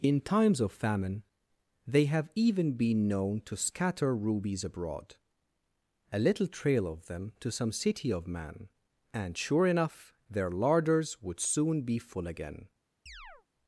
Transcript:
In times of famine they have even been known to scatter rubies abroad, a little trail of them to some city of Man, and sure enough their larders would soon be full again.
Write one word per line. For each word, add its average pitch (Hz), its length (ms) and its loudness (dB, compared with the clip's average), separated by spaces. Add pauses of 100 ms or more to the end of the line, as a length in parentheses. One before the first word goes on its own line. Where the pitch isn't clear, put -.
In 139 180 4
times 208 400 4
of 107 120 2
famine 101 500 -2 (640)
they 147 200 4
have 151 280 -2
even 185 400 2
been 117 340 2
known 101 340 0
to - 140 -10
scatter 160 600 -2
rubies 104 480 -2
abroad, 82 540 -8 (960)
a 104 60 -2
little 165 300 2
trail 123 400 0
of 82 180 -8
them 95 340 -8
to 117 120 -4
some 113 200 -2
city 214 400 -2
of 87 140 -2
Man, 85 440 -10 (440)
and 92 240 -4
sure 165 300 2
enough 170 460 -2 (140)
their 98 220 -2
larders 156 720 2
would 90 180 -8
soon 151 440 0
be 117 160 0
full 90 300 -6
again. 82 420 -10 (960)